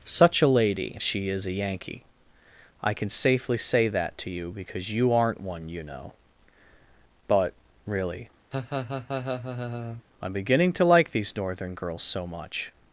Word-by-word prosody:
Such 170 -1 +6
a 155 - +8
lady, 110 -7 +3
if - - -4
she 95 -1 +1
is 95 0 -2
a 90 - -3
Yankee! 95 -1 -5 0.8
I 105 0 +1
can 105 - -4
safely 125 +2 +3
say 115 +1 +4
that 105 - -3
to - - -3
you 90 -1 -7
because 95 +1 -6
you 120 +2 +3
aren't 115 -3 +2
one, 85 -4 -9
you 85 0 -8
know. 70 -3 -13 1.1
But, - - +3 0.3
really, 95 +1 -4 1.9
I'm 95 +1 -6
beginning 130 - +3
to 180 0 +3
like 170 -2 +7
these 105 -2 -2
Northern 95 -2 -5
girls 85 -2 -6
so 90 -2 0
much. 85 -2 -7
100 Hz, 150 wpm, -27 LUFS, 90-115 Hz, 1.9 s, a